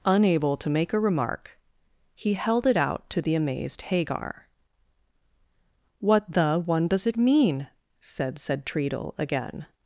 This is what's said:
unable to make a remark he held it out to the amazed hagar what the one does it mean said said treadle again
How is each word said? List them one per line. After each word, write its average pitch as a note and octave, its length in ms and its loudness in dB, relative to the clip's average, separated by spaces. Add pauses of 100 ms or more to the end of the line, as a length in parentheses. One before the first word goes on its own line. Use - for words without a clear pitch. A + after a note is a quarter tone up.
unable F3 520 4
to - 120 -4
make D#3 240 0
a G#3+ 60 0
remark E3+ 600 -2 (540)
he G#3 200 -2
held A3+ 320 0
it B3+ 120 4
out C#3+ 320 -2
to - 120 -2
the D#3 140 0
amazed C3+ 480 -2
hagar - 640 -4 (1500)
what G#3 320 2
the D#3+ 320 2
one E3 240 0
does F#3+ 180 0
it A3+ 120 -2
mean A#3 500 2 (320)
said C3 400 -8
said C#3 260 -4
treadle C#3+ 520 -4
again C#3 500 -6 (180)